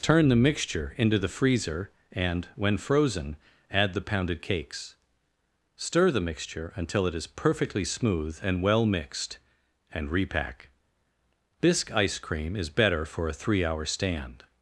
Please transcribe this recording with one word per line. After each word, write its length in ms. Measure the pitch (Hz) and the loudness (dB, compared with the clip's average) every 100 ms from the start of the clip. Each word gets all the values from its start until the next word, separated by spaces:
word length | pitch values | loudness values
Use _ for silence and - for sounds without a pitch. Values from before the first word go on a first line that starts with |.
Turn 280 | - 160 147 | 4 6 6
the 60 | |
mixture 600 | 120 135 147 - 82 73 - | 6 4 2 -4 -4 -6 0
into 220 | 113 107 | 2 2
the 100 | 95 | 0
freezer, 640 | - 135 123 85 80 101 _ _ | 0 2 2 -2 -6 -8 _ _
and, 380 | - 90 87 85 | -2 -2 -2 -6
when 240 | - 101 101 | -2 0 0
frozen, 580 | - 143 147 90 71 76 _ _ _ | 2 2 2 -2 -8 -12 _ _ _
add 260 | 98 101 | 0 0
the 80 | 92 | -2
pounded 420 | - 101 90 85 | -2 -2 0 -4
cakes; 500 | - 90 - - - _ _ _ _ _ _ _ _ _ | -2 -4 -4 -14 -14 _ _ _ _ _ _ _ _ _
stir 360 | - 165 185 | -2 4 4
the 80 | 120 | 4
mixture 520 | 85 80 - - 82 - | -2 -6 -10 -10 -8 -6
until 320 | 85 107 90 | -2 0 0
it 80 | 82 | -2
is 100 | - | -10
perfectly 580 | - 151 156 139 107 | -2 0 0 -4 -2
smooth 540 | 90 - 113 85 78 78 | -4 0 0 0 -2 -4
and 180 | 101 90 | -2 2
well 240 | 92 110 110 | 4 4 4
mixed, 520 | 92 73 - - - _ _ _ _ _ | 0 -4 -10 -10 -14 _ _ _ _ _
and 220 | 82 73 | -8 -2
repack. 580 | 87 95 78 65 - - _ _ _ _ _ _ _ _ _ | -2 0 -4 -4 -10 -20 _ _ _ _ _ _ _ _ _
Bisque 280 | 170 170 - | 2 2 0
ice 300 | 110 98 - | 0 0 -2
cream 360 | - 80 78 104 | -6 -6 -4 -4
is 140 | 80 | -2
better 360 | - 107 82 78 | 2 4 4 -2
for 220 | - 80 | -4 -4
a 60 | |
three 300 | 78 - 101 | -4 0 0
hour 200 | 82 80 | 0 -2
stand. 600 | 78 - 95 80 64 60 - _ | -4 -2 -2 -2 -8 -14 -20 _